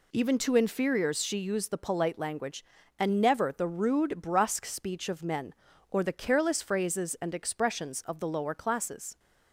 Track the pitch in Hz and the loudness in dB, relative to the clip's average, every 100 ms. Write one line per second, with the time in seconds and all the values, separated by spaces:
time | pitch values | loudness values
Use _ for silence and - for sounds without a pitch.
0 | _ - 247 254 - 240 226 - 262 247 | _ 0 2 2 4 4 4 0 2 4
1 | 156 151 - 202 190 214 196 190 - 180 | 2 0 -2 -4 -2 -2 -2 -4 -2 0
2 | 165 - 156 151 135 - _ - _ _ | 0 0 -6 -4 -6 -10 _ -20 _ _
3 | 196 202 220 262 151 - 175 170 220 277 | 2 6 6 4 2 0 -4 0 2 2
4 | 302 180 165 180 220 - - - 190 185 | 0 -2 2 2 2 0 -6 -8 -6 -6
5 | - 170 170 151 131 - _ - _ 196 | -6 -4 -2 -2 -4 -16 _ -20 _ 0
6 | 185 - - 269 320 311 - 196 180 190 | 0 -2 2 2 4 -2 0 0 0 -2
7 | 175 - 170 170 - - 226 - 147 131 | -4 -4 -6 -4 -6 0 0 0 -8 -8
8 | - 160 170 156 147 160 226 233 - - | -8 -6 -2 -2 -4 -4 -2 -2 -4 -8
9 | - - _ _ _ | -12 -16 _ _ _